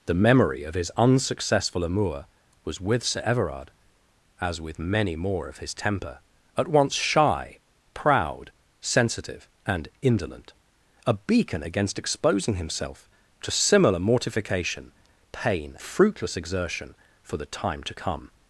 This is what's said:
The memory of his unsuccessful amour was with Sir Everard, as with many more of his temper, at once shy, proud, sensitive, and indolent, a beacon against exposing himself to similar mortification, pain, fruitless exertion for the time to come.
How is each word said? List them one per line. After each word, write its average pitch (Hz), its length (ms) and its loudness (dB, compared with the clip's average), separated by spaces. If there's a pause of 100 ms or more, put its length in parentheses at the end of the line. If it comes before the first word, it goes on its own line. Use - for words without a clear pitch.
The 87 80 0
memory 95 480 4
of 78 100 -8
his 87 240 -4
unsuccessful 113 840 2
amour 85 420 -2 (400)
was 80 160 -8
with 113 220 0
Sir - 200 -4
Everard, 85 460 -2 (680)
as 87 200 -4
with 80 200 -8
many 92 360 0
more 85 320 -4
of 69 120 -16
his - 160 -10
temper, 95 460 -4 (360)
at 127 100 -2
once 143 280 4
shy, 92 640 2 (340)
proud, 80 560 0 (300)
sensitive, - 680 0 (200)
and 87 220 -4 (120)
indolent, 92 520 0 (520)
a 123 80 2
beacon 180 480 0
against 98 380 -2
exposing 170 560 0
himself 80 500 -8 (360)
to - 100 -8
similar 135 480 4
mortification, 98 920 -2 (400)
pain, 78 500 -4
fruitless - 560 0
exertion 90 580 -6 (260)
for - 160 -8
the 73 100 -6
time 78 360 -6
to - 120 -12
come. - 380 -6 (200)